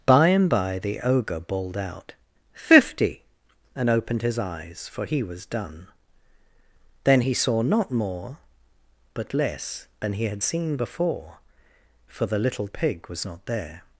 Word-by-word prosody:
By 135 +6 +8
and 190 0 +5
by 95 - 0
the 100 +2 -4
ogre 125 -9 +1
bawled 95 +2 -5
out" 95 -3 -8 0.4
Fifty!/" - - +6 0.5
and 125 - -1
opened 115 0 +1
his 120 0 0
eyes, 85 -4 -7
for - - -6
he 150 -3 -1
was 90 -5 -8
done. 90 -6 -8 1.1
Then 135 -2 +7
he 130 +1 +1
saw 115 -2 +2
not 195 - +1
more, 100 -7 -4 0.8
but - - -7
less, - - -3
than 105 -1 -3
he 110 +3 -2
had 105 -2 -4
seen 160 +4 0
before, 170 +8 -4 0.7
for - - -3
the 105 0 -1
little 105 -3 -2
pig 90 -3 -3
was 85 +2 -5
not 95 -1 -12
there. 105 -10 -6
110 Hz, 150 wpm, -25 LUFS, 95-125 Hz, 1.1 s, By